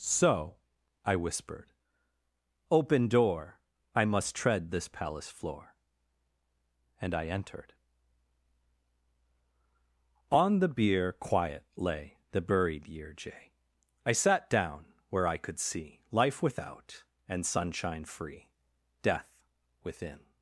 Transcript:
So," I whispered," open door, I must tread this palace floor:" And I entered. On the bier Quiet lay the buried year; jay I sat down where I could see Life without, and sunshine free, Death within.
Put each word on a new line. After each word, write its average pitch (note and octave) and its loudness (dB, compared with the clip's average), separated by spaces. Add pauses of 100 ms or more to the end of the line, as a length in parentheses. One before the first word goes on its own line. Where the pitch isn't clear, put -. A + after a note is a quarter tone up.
So," F#2 2 (480)
I G2+ 2
whispered," E2 -6 (960)
open D3 4
door, G2+ 2 (320)
I A2+ 4
must G#2 0
tread F2+ 0
this F2 -4
palace D2+ -8
floor:" - -12 (1200)
And F2+ -2
I D#2+ -2
entered. - -8 (2500)
On F#3 6
the F#3 4
bier G2 2
Quiet E2+ -2
lay D#2 -6 (140)
the F#2+ 0
buried E2+ 0
year; D2+ -14
jay - -16 (500)
I A#2+ 2
sat - 2
down E2 0 (140)
where F#2 2
I E2 0
could - -10
see - -8
Life B2+ 0
without, - -8 (240)
and F2+ -4
sunshine E2+ -4
free, - -14 (500)
Death - -2 (340)
within. - -12 (140)